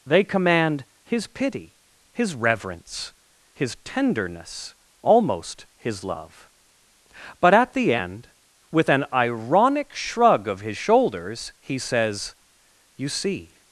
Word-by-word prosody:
They 170 +8 +5
command 165 -7 +2 0.2
his 235 -4 -3
pity, 270 +2 -6 0.3
his 230 -9 -3
reverence, 110 -7 -3 0.4
his - - -5
tenderness, 100 - -4 0.3
almost - - +2
his 110 -5 -7
love. - - -11 0.9
But 180 +2 +7
at 245 +4 +5
the 255 - +2
end, 100 +2 -6 0.4
with 160 0 +2
an 140 +1 +4
ironic 165 - +2
shrug 230 -3 +3
of 95 0 -5
his 110 -1 -7
shoulders, 215 - +1
he 135 -3 -6
says: 110 -5 -2 0.6
"You 135 +2 -6
see. 135 - -5
145 Hz, 115 wpm, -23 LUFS, -, 0.9 s, But